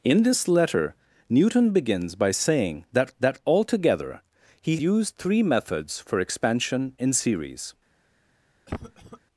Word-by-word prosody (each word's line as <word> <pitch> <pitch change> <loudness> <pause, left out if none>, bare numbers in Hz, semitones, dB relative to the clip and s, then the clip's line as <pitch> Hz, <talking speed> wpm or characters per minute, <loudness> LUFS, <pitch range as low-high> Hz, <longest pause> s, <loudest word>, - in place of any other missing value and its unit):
In 220 - +5
this 255 -4 +2
letter, 175 -2 +2 0.3
Newton 235 +1 +4
begins 100 - -1
by 100 0 +1
saying 95 - 0
that 130 +1 +1
that 130 +2 0
altogether 215 -3 +1 0.4
he 160 0 -1
used 200 +7 0
three 205 +5 +1
methods 75 - -2
for - - -3
expansion 130 +3 -2
in 130 +2 -1
series. 105 - -2
135 Hz, 115 wpm, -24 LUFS, -, 0.4 s, In